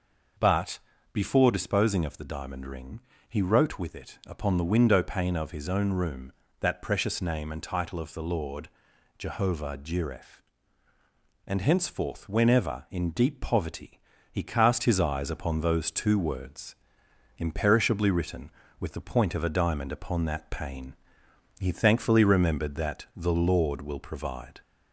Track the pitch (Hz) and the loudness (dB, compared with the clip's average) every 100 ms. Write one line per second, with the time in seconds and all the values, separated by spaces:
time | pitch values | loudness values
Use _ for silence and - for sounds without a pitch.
0 | _ _ _ _ 104 82 90 - _ _ | _ _ _ _ 2 2 -2 -12 _ _
1 | _ 104 95 131 127 98 - 101 107 98 | _ -6 2 6 6 4 0 2 2 2
2 | 76 - 71 73 67 67 67 65 64 104 | -2 -6 -8 -8 -8 -10 -8 -10 -10 -14
3 | _ _ _ 107 92 113 151 - 85 73 | _ _ _ -2 4 4 2 -2 -6 -8
4 | 65 - - - 104 90 87 110 120 98 | -16 -20 -16 -4 0 2 4 4 6 6
5 | 87 95 90 85 76 76 73 98 101 92 | 4 -2 0 -2 -4 -6 -4 -2 0 0
6 | 87 67 64 _ _ _ 90 - - 104 | -2 -4 -12 _ _ _ -4 -2 -4 -2
7 | - - 87 80 76 78 - 90 85 87 | -2 -4 -2 -2 -4 -8 -6 -6 -4 -6
8 | 80 - 82 85 71 71 78 _ _ _ | -8 -8 -4 -4 -4 -10 -12 _ _ _
9 | _ _ 87 - 95 80 73 69 73 87 | _ _ -10 -2 -2 -2 -4 -8 -4 -2
10 | 76 64 - - _ _ _ _ _ _ | -2 -8 -16 -20 _ _ _ _ _ _
11 | _ _ _ _ - 98 101 180 - - | _ _ _ _ -6 -2 2 0 -2 -4
12 | 73 - - 104 117 127 82 64 - 92 | -6 -6 -4 2 4 4 2 -8 -8 -4
13 | 85 82 131 - - 113 82 - - _ | -4 0 0 0 0 0 0 -10 -18 _
14 | _ _ _ - 90 120 113 120 - 92 | _ _ _ -8 -4 2 4 4 0 2
15 | 80 69 71 80 85 80 82 82 78 - | 0 0 -4 -4 -2 0 2 0 -2 -4
16 | 107 104 80 65 67 - - - _ _ | 0 2 0 -4 -10 -16 -18 -20 _ _
17 | _ _ _ - 85 - 104 113 - 104 | _ _ _ -6 -4 2 4 4 4 2
18 | 104 87 78 64 73 _ _ _ 87 - | 2 2 -2 -10 -14 _ _ _ -8 -8
19 | - 120 98 82 82 82 85 76 69 73 | -2 0 0 0 0 0 0 0 -6 -8
20 | - 87 82 78 _ - 71 67 65 - | -4 -2 0 -4 _ -8 -6 -8 -12 -16
21 | _ _ _ _ _ _ 92 - 107 120 | _ _ _ _ _ _ -4 2 4 4
22 | - 113 101 95 87 78 73 71 76 73 | 4 6 6 6 4 2 -4 -4 -6 -6
23 | - - 85 85 87 90 78 71 71 71 | -16 -4 0 2 2 2 0 -2 -6 -10
24 | - 73 73 64 65 - _ _ _ | -8 -8 -6 -8 -14 -20 _ _ _